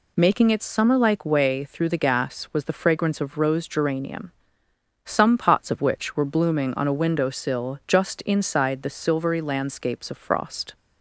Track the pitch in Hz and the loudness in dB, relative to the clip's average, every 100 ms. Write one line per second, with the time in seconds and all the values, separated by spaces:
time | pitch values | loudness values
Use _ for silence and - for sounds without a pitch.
0 | _ - 175 - 226 214 - - 226 262 | _ 2 2 4 2 2 -2 0 2 4
1 | 226 208 151 147 135 131 139 - 165 165 | 2 2 0 2 2 0 -6 -4 -2 0
2 | 139 123 139 - - 156 - - - 160 | 2 2 -2 -8 -6 -4 -4 0 2 2
3 | 160 151 139 151 156 160 165 - 147 135 | 0 -2 -6 0 0 0 -2 -2 0 -2
4 | 135 - 180 _ _ _ _ _ _ _ | -6 -10 -12 _ _ _ _ _ _ _
5 | - - 220 240 - 156 - - 143 - | -6 2 4 4 4 2 0 -2 0 0
6 | - - 143 160 170 156 131 - 143 143 | -4 -2 -2 0 0 0 -2 -2 -2 0
7 | 165 160 131 - - 127 123 135 - 185 | 0 0 -2 -4 -4 -4 -4 -10 0 2
8 | 190 - - 202 196 151 135 135 139 - | 2 -6 -2 -2 0 0 0 0 -6 -4
9 | - 160 165 165 151 139 139 - 127 120 | -2 0 0 -2 -2 -4 -4 -4 -6 -6
10 | - - - - - - - - _ _ | -10 -14 -2 -2 -2 -12 -14 -16 _ _